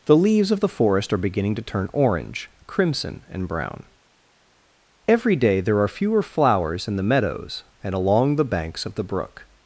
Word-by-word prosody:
"The 150 Hz, -, +8 dB
leaves 205 Hz, +4 st, +4 dB
of 215 Hz, -, +2 dB
the 205 Hz, -, +2 dB
forest 105 Hz, -, +1 dB
are -, -, +2 dB
beginning 100 Hz, +2 st, -2 dB
to 115 Hz, -, -6 dB
turn 100 Hz, -4 st, -5 dB
orange, 135 Hz, -5 st, -1 dB, 0.2 s
crimson, 170 Hz, -8 st, -2 dB
and 95 Hz, -1 st, -7 dB
brown. -, -, -7 dB, 1.2 s
Every 230 Hz, -2 st, +4 dB
day 105 Hz, -, +3 dB
there 105 Hz, +2 st, +1 dB
are 105 Hz, -, +3 dB
fewer 210 Hz, -, 0 dB
flowers 90 Hz, -, +1 dB
in 105 Hz, -, -3 dB
the 95 Hz, -, -3 dB
meadows 100 Hz, -, -1 dB, 0.2 s
and 95 Hz, -, -5 dB
along 105 Hz, +10 st, +3 dB
the 155 Hz, 0 st, +2 dB
banks 80 Hz, -9 st, -4 dB
of -, -, -10 dB
the -, -, -3 dB
brook. -, -, -8 dB
110 Hz, 180 wpm, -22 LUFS, -, 1.2 s, The